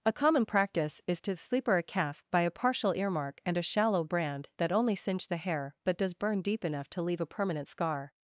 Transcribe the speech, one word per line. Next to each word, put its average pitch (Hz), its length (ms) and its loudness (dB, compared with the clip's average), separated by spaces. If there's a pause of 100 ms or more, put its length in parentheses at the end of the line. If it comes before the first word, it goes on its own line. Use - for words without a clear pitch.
A 220 80 4
common 277 360 4
practice 185 600 0
is 175 140 0
to 196 120 -2
"sleeper" 247 420 0
a 170 60 2
calf 151 480 -4
by 175 120 4
a 175 80 2
partial 247 420 0
earmark 165 520 -2
and 175 120 0
a 175 40 0
shallow 208 440 2
brand 147 520 -2
that 165 140 0
only 214 240 2
singe 185 320 -2
the 180 80 -2
hair 156 480 -4
but 180 140 0
does 190 160 0
burn 208 280 -2
deep 202 220 -2
enough 151 280 -4
to 175 100 -6
leave 175 180 -2
a 165 80 -2
permanent 165 420 -4
scar. 147 460 -4 (180)